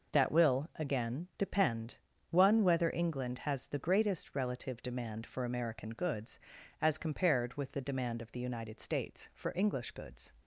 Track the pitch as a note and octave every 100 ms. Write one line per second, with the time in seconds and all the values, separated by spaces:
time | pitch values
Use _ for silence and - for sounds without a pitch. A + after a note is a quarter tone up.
0 | _ D3 C3 D#3+ D#3+ C3 D#3 - D3 C3+
1 | A#2 C3 F3+ - G3 - D#3 A2+ A2+ -
2 | _ _ _ E3+ F#3+ A3+ F#3+ E3 E3+ -
3 | E3+ C#3+ B2 B2+ - C#3 - C#3+ - G3
4 | G#3 F#3 - C#3+ B2+ B2 - A#2+ B2+ B2
5 | A#2 G#2+ A2+ - B2 B2 A#2 A2+ A2 A2+
6 | F3 A2 A2+ - - - - _ D#3 D3+
7 | D#3+ C#3+ F3+ C3 A#2+ - C3+ C#3 C3 C3
8 | B2 A#2 A2+ B2 B2 A#2+ A2+ A2 - D3
9 | G#2+ - - - - - G#3 C#3+ - -
10 | D2 C2 - -